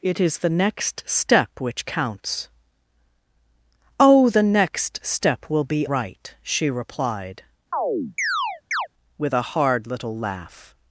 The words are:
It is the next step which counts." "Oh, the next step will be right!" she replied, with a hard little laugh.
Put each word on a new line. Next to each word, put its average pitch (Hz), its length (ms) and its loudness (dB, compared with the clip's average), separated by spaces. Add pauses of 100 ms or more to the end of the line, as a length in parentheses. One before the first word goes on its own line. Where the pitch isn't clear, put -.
It 185 180 -2
is 175 200 2
the 170 100 0
next 180 560 -2
step - 560 2
which 123 240 -6
counts." - 640 -6 (1500)
"Oh, 269 320 8
the 214 100 4
next 208 640 0
step - 420 -2
will 151 160 0
be 151 220 -2
right!" 123 560 -6
she - 300 -2
replied, 113 720 -6 (1800)
with 143 160 -2
a 123 180 -2
hard 127 320 0
little 117 320 -8
laugh. 98 580 -8 (160)